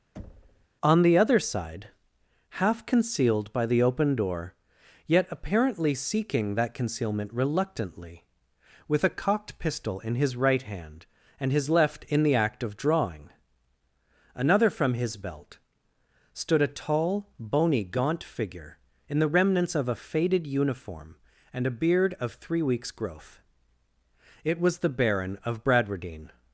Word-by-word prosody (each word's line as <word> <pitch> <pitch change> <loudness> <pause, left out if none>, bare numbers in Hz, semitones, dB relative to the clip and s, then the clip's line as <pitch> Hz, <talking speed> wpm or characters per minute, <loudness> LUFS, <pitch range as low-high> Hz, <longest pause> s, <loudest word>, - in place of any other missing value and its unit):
On 160 +3 +7
the 170 0 +7
other 220 +4 +6
side, 90 - -6 0.7
half 220 +4 0
concealed 130 - +1
by 120 -2 0
the 120 +1 +3
open 135 +3 +2
door, 90 -4 -4 0.5
yet 175 +3 +4
apparently 195 - 0
seeking 135 - -2
that 115 +1 0
concealment 110 -4 -4
reluctantly, 115 - -3 0.6
with 150 +2 +1
a 190 - +5
cocked 210 +1 -3
pistol 150 - -4
in 115 +2 -4
his 130 0 0
right 130 0 +3
hand 85 -8 -12 0.3
and 135 -1 -2
his 145 -1 +1
left 155 -2 +3
in 150 0 +2
the 150 -2 +4
act 110 +1 0
of 105 -4 -6
drawing 130 - -1 1.0
another 200 - +4
from 135 -8 0
his 120 -3 -4
belt, 100 - -12 0.7
stood 155 -2 +1
a 145 - +4
tall 165 +8 -2
bony 135 +2 +1
gaunt 130 - -2
figure 90 -9 -9 0.3
in 145 - -2
the 155 0 +3
remnants 180 +1 +3
of 140 -5 -1
a 120 - -1
faded 175 +1 -1
uniform 125 - -4 0.4
and 125 0 -3
a 125 -3 -3
beard 180 +4 +3
of 120 -2 -5
three 165 0 -3
weeks' 125 -4 -2
growth. 90 -9 -10 1.0
It 165 +2 0
was 175 0 +1
the 175 -1 0
Baron 100 -7 0
of 115 -2 -5
Bradwardine. 100 - 0
135 Hz, 140 wpm, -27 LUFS, 110-165 Hz, 1.0 s, On